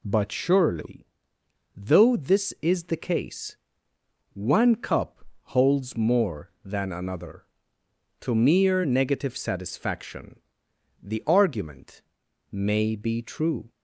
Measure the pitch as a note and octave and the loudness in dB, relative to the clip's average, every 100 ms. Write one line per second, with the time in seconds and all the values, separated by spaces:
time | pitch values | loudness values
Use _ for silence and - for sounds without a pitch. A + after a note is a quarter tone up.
0 | G#2 G#2+ G2+ - - F#3+ D3+ E2 - - | 0 0 0 -4 2 4 4 0 -8 -16
1 | _ _ _ _ _ _ _ - G2+ E3 | _ _ _ _ _ _ _ -16 4 6
2 | A#3 A#3 C3+ G3+ - - D#3+ F3+ E3 E3 | 6 4 2 0 0 -4 -2 -2 -2 -6
3 | - E3 D2 - - - _ _ _ _ | -2 -4 -4 -12 -14 -16 _ _ _ _
4 | _ _ _ G2+ G#2+ F3+ B3 A3+ - D3+ | _ _ _ -6 0 4 4 2 0 -2
5 | - _ - - - B2+ C3+ C#3+ B2+ - | -2 _ -20 -20 -2 2 4 2 -2 -2
6 | A2 B2 G#2 D2+ F2 _ G2 G2+ F#2+ F2 | 2 2 0 -4 -12 _ -6 -4 -4 -4
7 | F#2 F#2 E2+ - _ _ _ _ _ _ | -4 -6 -8 -14 _ _ _ _ _ _
8 | _ _ - A2+ B2 F3+ F#3+ F#3 E3+ B2+ | _ _ -2 2 4 4 2 2 0 0
9 | C3 C#3 C3+ - - F2+ F#2 - G#2 F2+ | 0 -2 -4 -6 -6 -4 -6 -6 -6 -6
10 | - - - - _ _ _ _ _ _ | -8 -14 -16 -20 _ _ _ _ _ _
11 | - G#2+ - F#3 F#3+ A2+ D#2 C2+ - - | -6 -4 2 4 4 0 -8 -12 -20 -20
12 | _ _ _ _ _ G2 G2+ G#2+ A2 A2 | _ _ _ _ _ -4 0 0 0 -2
13 | A2+ A2+ A#2 - D#3+ A#2+ A2+ _ | -2 -4 -6 -4 -2 -2 -8 _